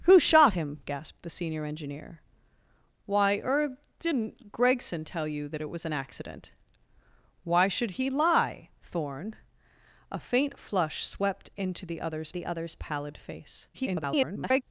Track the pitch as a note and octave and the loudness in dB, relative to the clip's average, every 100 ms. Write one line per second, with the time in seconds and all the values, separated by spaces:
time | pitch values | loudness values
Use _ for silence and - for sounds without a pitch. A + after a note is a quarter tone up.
0 | - F#4+ - D#4+ C#4 F3+ D3 D3 - C#3 | 10 8 10 8 8 4 -4 -6 -6 -8
1 | D3+ _ F3 - E3 D#3 D3+ D#3 C#3+ C#3+ | -8 _ -10 -6 -4 -4 -4 -6 -8 -8
2 | - E3 _ _ _ _ _ _ _ _ | -12 -16 _ _ _ _ _ _ _ _
3 | - G3+ G3+ G3+ - C#4+ D4 B3+ _ _ | -2 2 2 2 0 0 0 -4 _ _
4 | E4 C#4 A3 - - - B3 B3+ - E3 | 0 0 -2 -8 -16 2 2 2 -2 -6
5 | D#3 E3+ D#3 D3 D3 D3+ - E3 D#3+ D3 | -4 -4 -2 -4 -4 -6 -6 -4 -2 -2
6 | C3+ - - D#2 - _ _ _ _ _ | -4 -10 -10 -12 -16 _ _ _ _ _
7 | _ _ _ _ E3+ E3+ F#3+ - A3+ F3+ | _ _ _ _ 0 4 4 2 -4 -2
8 | C4 C4+ E4 C#4 C3 - E3 _ - E3+ | -2 2 4 4 2 -4 -16 _ -8 -6
9 | D3 C3+ G3+ - _ _ _ _ _ _ | -4 -6 -10 -12 _ _ _ _ _ _
10 | _ - - B3 C#4+ - - G3 D#3 - | _ -10 0 0 0 -4 -2 0 0 -2
11 | - - G3 F#3 - - F#3 F3 E3 E3+ | -8 -2 -2 -2 -12 -4 -4 -4 -8 -6
12 | E3 D#3 D#3 F3 - E3+ E3 - - D3 | -6 -6 -6 -6 -6 -6 -6 -8 -6 -6
13 | D3 - - D#3 - - - - B3+ F3 | -6 -10 -12 -12 -12 -16 -18 -6 -2 -2
14 | C#3 D4 B3 F#3 C#3 C4+ - | 0 0 0 -2 0 0 2